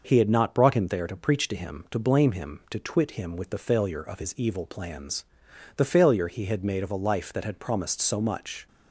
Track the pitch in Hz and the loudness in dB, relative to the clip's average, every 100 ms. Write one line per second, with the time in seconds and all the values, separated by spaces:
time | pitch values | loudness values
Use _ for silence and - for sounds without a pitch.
0 | - 127 104 113 110 - 131 127 90 90 | 4 4 6 4 2 6 6 4 0 -2
1 | 85 95 - 143 - 98 90 76 - 117 | -4 -4 -2 0 -2 -6 -8 -12 -6 -2
2 | 113 139 143 87 71 - _ - - - | 2 4 4 2 -8 -12 _ -10 -2 -2
3 | 151 - 87 87 92 101 - 117 101 76 | -2 -4 -8 -8 -6 -8 0 0 0 -4
4 | - - 95 - 113 92 82 - 87 73 | -10 -10 -10 -4 -4 -4 -10 -10 -10 -10
5 | 69 - - _ _ - - - 139 175 | -10 -10 -12 _ _ -20 -16 -2 2 6
6 | 170 107 85 - 98 107 98 95 95 98 | 6 4 -2 -4 -4 -2 -2 -2 -4 -2
7 | 101 101 - - 104 95 - 107 80 - | 0 -2 -2 -8 -8 -8 -4 -4 -2 -4
8 | - 107 113 92 - - - _ _ | -2 -2 -2 -4 -8 -16 -16 _ _